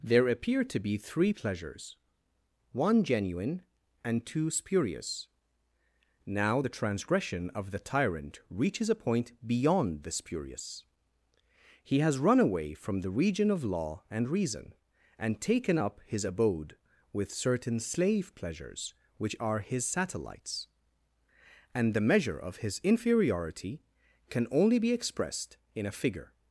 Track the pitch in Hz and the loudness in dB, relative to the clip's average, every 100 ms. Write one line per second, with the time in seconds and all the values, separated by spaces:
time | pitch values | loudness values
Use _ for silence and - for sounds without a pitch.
0 | 113 117 127 117 - 269 262 120 101 104 | 6 6 6 2 0 0 0 -2 0 -2
1 | - 156 202 208 110 90 80 - - - | -2 2 2 2 -4 -4 -8 -12 -16 -18
2 | _ _ _ _ _ _ _ 113 175 226 | _ _ _ _ _ _ _ -2 4 4
3 | 165 113 95 85 110 180 _ _ _ _ | 4 2 2 -2 -4 -4 _ _ _ _
4 | 120 117 - 160 160 - - 185 117 65 | -2 -2 -2 -2 -2 -2 0 0 0 -4
5 | - - - _ _ _ _ _ _ _ | -8 -10 -12 _ _ _ _ _ _ _
6 | _ _ - 101 104 127 131 - 110 98 | _ _ -6 0 2 2 0 -2 -2 -2
7 | - 190 - 90 90 107 98 92 - 139 | 0 0 0 -6 -4 -6 -6 -8 -4 0
8 | 123 80 71 - _ 90 175 - 220 214 | 0 -2 -8 -16 _ -2 -2 0 -2 -2
9 | - 117 120 - 113 120 143 185 110 78 | 2 0 0 -10 -2 2 4 4 2 -2
10 | 78 - - 80 69 60 - - _ _ | -6 -10 -6 -8 -8 -12 -14 -16 _ _
11 | _ _ _ _ _ _ - - - 135 | _ _ _ _ _ _ -20 -20 0 2
12 | 156 135 160 262 185 90 76 76 - 98 | 4 2 4 6 6 2 -2 -6 -4 -2
13 | 95 101 196 190 208 190 120 87 78 78 | 0 2 2 2 2 2 0 -2 -4 -8
14 | _ 110 120 190 165 71 - - _ _ | _ -4 -2 0 -2 -4 -12 -20 _ _
15 | _ - 110 110 - 247 240 160 101 - | _ -4 -2 -2 0 0 2 2 0 -4
16 | - 110 98 92 113 85 76 - _ _ | -6 -4 -2 2 2 2 -6 -14 _ _
17 | _ 101 98 - 131 123 123 113 - - | _ -4 -4 -2 0 0 0 -4 -2 0
18 | 185 214 185 - 87 78 62 50 - _ | 2 2 -2 -8 -8 -8 -12 -12 -14 _
19 | _ _ 107 - 113 107 101 131 - 180 | _ _ -4 -2 -2 -2 -2 -4 -2 -2
20 | 185 90 60 - - - - _ _ _ | -4 -6 -10 -12 -10 -10 -12 _ _ _
21 | _ _ _ _ - - _ 120 113 107 | _ _ _ _ -20 -20 _ 0 2 4
22 | 107 202 123 78 80 - 107 - 185 233 | 4 4 2 -6 -8 -6 -6 -2 2 2
23 | 233 233 165 87 82 - 92 147 _ _ | 4 4 4 0 -4 -6 -10 -10 _ _
24 | _ _ _ 123 117 139 214 247 226 240 | _ _ _ -2 0 4 4 4 2 0
25 | - - 80 - - - _ 113 101 - | -2 -4 -4 -4 -10 -16 _ -6 -4 -2
26 | 139 85 - _ _ | -2 -2 -14 _ _